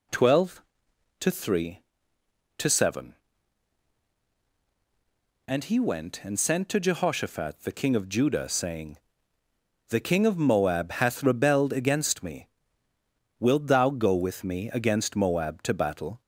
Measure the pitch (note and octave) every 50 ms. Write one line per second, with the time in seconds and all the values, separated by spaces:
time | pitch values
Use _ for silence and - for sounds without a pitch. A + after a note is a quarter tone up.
0 | _ _ - - B2+ A#2+ C#3 E3 F#3+ F3+ - - _ _ _ _ _ _ _ _
1 | _ _ _ _ - G3 - - - - G2 E2+ E2+ E2+ F2 - _ _ _ _
2 | _ _ _ _ _ _ _ _ _ _ _ - - D3+ - - G#2+ E2+ - C2+
3 | B1+ B1 - _ _ _ _ _ _ _ _ _ _ _ _ _ _ _ _ _
4 | _ _ _ _ _ _ _ _ _ _ _ _ _ _ _ _ _ _ _ _
5 | _ _ _ _ _ _ _ _ _ - - D3 - - A3 B3+ B3 D#3 F#2 D#2+
6 | D#2 F#2 - - - F#2+ G#2 - - - D#3 F3+ F#3+ - - G#3 F3 F#3 F3 -
7 | F#3 E3+ - - - - - - D#2+ D2+ - _ - - - - - C#3 B2+ A2
8 | F#2+ F#2+ G2 A2+ C#3 D3+ A2 D2+ C2+ C2+ - - - F2 E2+ D#2+ D#2 D2+ D2 _
9 | _ _ _ _ _ _ _ _ _ _ _ _ _ _ _ _ _ _ A2+ A2+
10 | - - F3 F#3+ G#3+ A3+ G3 E3+ D3+ C3+ A2 G2+ G2 F#2 F2 E2+ E2 E2+ - -
11 | B2+ B2 - - - C3 B2+ A#2 C#3 D3 C#3+ C#3 C#3+ C3+ - C3+ B2 C#3 C#3+ D3+
12 | D3 - - - - E2+ D2 B1+ - _ _ _ _ _ _ _ _ _ _ _
13 | _ _ _ _ _ _ _ _ A2 A#2+ C3+ D3+ D3 C#3 C#3 C3 B2+ C#3 C#3+ B2
14 | A2 G2 F#2+ F2+ F2+ F#2 - - - F#2+ F2+ F2+ G#2 A#2 - B2 A2+ A2+ G#2 A2
15 | - - - G#2 G2+ F#2 E2+ E2+ D#2+ D#2 D#2 - - - A#2 D#2+ D#2 D2 D2+ -
16 | D2+ D2+ G#2+ - _